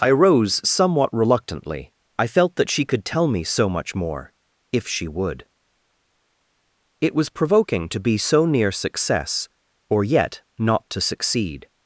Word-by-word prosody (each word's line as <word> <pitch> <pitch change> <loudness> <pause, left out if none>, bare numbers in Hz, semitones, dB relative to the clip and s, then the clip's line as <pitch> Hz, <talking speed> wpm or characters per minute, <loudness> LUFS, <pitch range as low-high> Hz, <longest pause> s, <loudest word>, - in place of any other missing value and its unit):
I 130 - +4
rose 120 - +4
somewhat 170 -8 +3
reluctantly. 115 +2 -2 0.3
I 115 - +1
felt 175 +9 +1
that - - 0
she 145 -2 +1
could 130 -7 -3
tell 165 +1 0
me 95 - -2
so 105 +6 +2
much 85 -2 -6
more, 80 -8 -7 0.4
if - - -2
she 85 - -4
would. 85 +2 -6 1.5
It 160 - 0
was 155 -1 0
provoking 160 - +1
to - - -5
be 110 +2 0
so 155 +10 +4
near 120 -10 +1
success, - - 0 0.4
or 105 -1 +2
yet 100 - 0 0.2
not 110 -1 -1
to - - -5
succeed. 90 - -1
115 Hz, 150 wpm, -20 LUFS, 95-150 Hz, 1.5 s, I